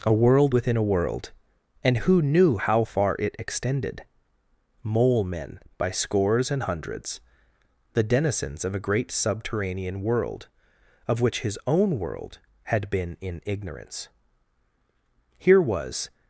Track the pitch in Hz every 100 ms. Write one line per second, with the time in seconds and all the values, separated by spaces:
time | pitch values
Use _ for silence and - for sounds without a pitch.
0 | 113 110 120 135 143 123 123 113 107 95
1 | 73 55 - - _ _ _ _ 131 123
2 | - 185 143 160 185 104 - 110 113 -
3 | 101 - 104 - - - 120 139 113 -
4 | - _ _ _ _ _ _ _ 107 110
5 | 127 120 92 85 69 - - _ 92 -
6 | - 101 98 117 127 143 123 82 71 55
7 | - - _ _ _ _ _ _ _ -
8 | 107 123 156 - 73 73 95 98 98 107
9 | 127 - 110 101 - 110 95 95 92 95
10 | 101 120 65 50 - _ _ _ _ _
11 | - 117 123 - 113 101 - 160 208 127
12 | 82 50 50 - _ _ - 110 101 95
13 | 87 82 92 87 - 101 98 67 - -
14 | - _ _ _ _ _ _ _ _ _
15 | _ _ _ _ - 190 143 90 65 -
16 | - _